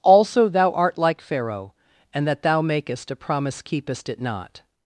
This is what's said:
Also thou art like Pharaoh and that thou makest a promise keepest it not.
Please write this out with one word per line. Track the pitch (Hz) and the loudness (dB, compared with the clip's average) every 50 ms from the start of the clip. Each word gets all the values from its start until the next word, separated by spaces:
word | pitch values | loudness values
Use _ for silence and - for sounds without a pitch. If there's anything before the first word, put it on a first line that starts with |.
| - | 8
Also | 190 190 202 214 - - 247 226 208 | 8 8 8 6 4 2 2 2 2
thou | 170 185 185 180 | 2 2 2 2
art | - 170 175 180 - | 2 0 -2 -2 0
like | 160 165 165 160 - | 0 0 0 0 -2
Pharaoh | - - 160 131 120 113 107 98 95 101 _ _ _ _ _ _ _ _ - | -6 -6 -6 -4 -4 -6 -6 -8 -10 -14 _ _ _ _ _ _ _ _ -6
and | 147 147 | -4 -2
that | 151 143 - | -2 -4 -2
thou | - 160 160 160 | 0 0 0 0
makest | 160 160 151 151 143 - 123 - - - | 0 -2 -2 -4 -4 -6 -10 -10 -10 -12
a | 139 | -12
promise | _ - - 151 143 143 139 131 - | _ -6 -6 -4 -4 -4 -6 -8 -10
keepest | - - 165 147 - - 131 - - - | -10 -8 -8 -6 -6 -8 -10 -8 -8 -12
it | 123 - | -10 -8
not. | 123 123 110 95 90 - _ - _ _ _ _ _ | -6 -6 -6 -8 -10 -14 _ -20 _ _ _ _ _